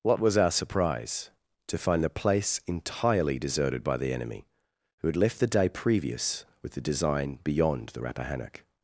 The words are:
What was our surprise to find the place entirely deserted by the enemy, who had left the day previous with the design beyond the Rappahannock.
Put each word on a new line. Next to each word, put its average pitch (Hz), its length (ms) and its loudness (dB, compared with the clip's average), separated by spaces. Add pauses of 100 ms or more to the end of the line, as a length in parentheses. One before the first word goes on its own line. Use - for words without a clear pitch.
What 113 160 4
was 107 160 4
our 95 140 6
surprise 82 800 -2 (380)
to 85 100 -4
find 82 260 2
the 80 60 0
place - 560 0
entirely 87 720 0
deserted 67 460 -2
by 65 140 -2
the 65 140 -2
enemy, 58 360 -8 (560)
who - 60 0
had 78 80 -2
left 101 220 2
the 123 60 4
day 101 240 2
previous 78 720 -2 (200)
with 73 100 -10
the 69 80 -6
design 71 640 -2
beyond 73 460 0
the 58 120 -10
Rappahannock. 62 640 -8 (200)